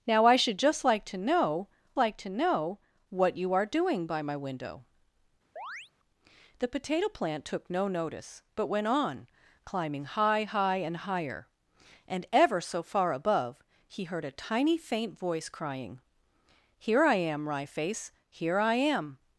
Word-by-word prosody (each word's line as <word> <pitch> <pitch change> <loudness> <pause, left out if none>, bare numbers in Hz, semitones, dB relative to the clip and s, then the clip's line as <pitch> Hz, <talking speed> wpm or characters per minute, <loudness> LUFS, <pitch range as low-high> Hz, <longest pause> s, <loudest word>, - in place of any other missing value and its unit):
Now 220 0 +6
I 240 +1 +11
should 240 -5 +4
just 300 +7 +3
like 225 -6 +4
to 195 - -8
know 195 - +1 0.3
like 230 -5 +2
to 200 - -10
know 205 - 0 0.3
what 185 -3 +2
you 185 +1 -2
are 190 +2 +4
doing 315 - 0
by 160 -2 -3
my 145 -1 -4
window?" 135 -2 -9 1.7
The 245 - -1
potato 305 +9 -1
plant 155 - -5
took 180 - -7
no 185 +2 0
notice, 170 -5 -6
but 215 - -1
went 210 +2 -1
on 285 +5 0 0.4
climbing 150 -6 -4
high, 215 +5 +2
high, 195 -3 +1
and 170 -2 -4
higher; 170 - -5 0.6
and 185 -1 -5
ever 250 - +6
so 175 0 -4
far 180 0 +1
above 130 - 0 0.2
he 200 - -9
heard 165 -2 -6
a 140 - -7
tiny 265 - +1
faint 230 - -4
voice 170 -3 -4
crying: 130 -4 -9 0.7
"Here 245 +7 +4
I 295 -4 +7
am, 155 -6 -1
Wry 140 -1 -3
Face, 160 +9 -5 0.2
here 170 +3 -2
I 225 +2 +4
am!" 240 - 0
190 Hz, 160 wpm, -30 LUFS, 160-230 Hz, 1.7 s, I